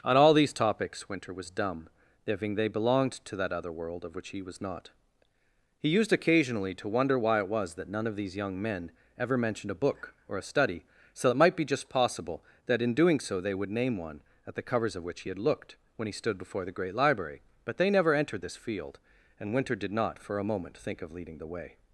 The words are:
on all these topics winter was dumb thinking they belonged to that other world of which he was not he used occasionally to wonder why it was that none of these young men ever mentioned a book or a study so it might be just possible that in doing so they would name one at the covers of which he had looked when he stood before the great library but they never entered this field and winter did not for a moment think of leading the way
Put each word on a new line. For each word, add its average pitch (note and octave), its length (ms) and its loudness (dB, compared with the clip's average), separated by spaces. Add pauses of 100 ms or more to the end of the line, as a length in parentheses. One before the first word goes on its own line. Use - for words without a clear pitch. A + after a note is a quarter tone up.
on B2+ 140 6
all D3+ 160 10
these D3+ 200 6
topics - 540 0
winter F#2+ 260 -8
was F2+ 180 -10
dumb F2+ 360 -2 (380)
thinking G#2 300 0
they A2 120 2
belonged A#2+ 460 2 (120)
to - 100 -8
that F#2 160 -2
other E2+ 200 -4
world E2+ 320 -6
of E2 120 -10
which F2+ 140 -8
he G2 120 -8
was F2+ 180 -12
not F#2 300 -8 (920)
he D3+ 100 0
used G#3+ 220 4
occasionally B2+ 640 4
to G#2+ 120 -10
wonder C3 320 4
why A2 200 4
it G2 80 0
was F#2+ 280 -2
that E2+ 140 -8
none G#2+ 180 -2
of G#2+ 80 -4
these G2 200 -6
young G2 260 -4
men F#2+ 300 -4 (260)
ever B2 200 0
mentioned A2 320 -2
a G2 60 -4
book - 400 -2 (120)
or G#2 100 -6
a F#2 60 -6
study A2 420 0 (280)
so - 160 2
it A#2+ 80 2
might F3 180 4
be D#3+ 100 -2
just C3+ 240 -4
possible F2 540 -2 (220)
that A#2+ 160 0
in A#2+ 120 2
doing D3+ 260 6
so G2 200 -4
they G2 140 -2
would G2 160 -2
name A#2+ 280 0
one D#2 240 -10 (260)
at - 80 -14
the - 60 -4
covers A2+ 340 0
of F2 80 -6
which F2 180 -8
he - 80 -8
had F#2 100 -6
looked - 380 -2 (200)
when A2+ 100 -6
he G#2 60 -4
stood G2+ 260 -4
before F#2 260 -6
the F2+ 80 -8
great F#2 220 -6
library G#2 480 0 (220)
but - 140 -8
they F#3 120 2
never F3 240 4
entered C#3+ 280 -2
this F2 140 -10
field E2+ 440 -8 (380)
and G#2 160 -6
winter B2+ 220 0
did F#2+ 160 -4
not G#2+ 260 -2
for G2+ 200 -6
a G2+ 60 -2
moment G2 340 -4
think - 240 -8
of D#2+ 100 -10
leading E2 260 -12
the D#2+ 80 -12
way E2 300 -12 (180)